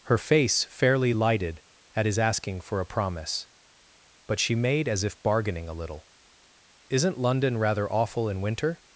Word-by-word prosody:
Her 120 - +3
face 150 +1 +4
fairly 130 -2 +3
lighted 110 -8 0 0.3
at 110 0 0
his 105 0 0
asking 105 -4 0
for 100 -1 -4
a 90 - -4
promise; 95 -6 -4 0.8
but - - -2
she 115 - +3
made 130 +6 +1
as 105 -2 0
if 105 -3 -5
bargaining 105 -6 -1
a - - -9
little. 80 -2 -11 0.8
"Isn't 135 +5 +1
London 125 0 +1
rather 105 -2 0
awful 115 +1 0
in 95 -2 -5
winter?" 150 +11 -2
110 Hz, 160 wpm, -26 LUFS, 100-125 Hz, 0.8 s, face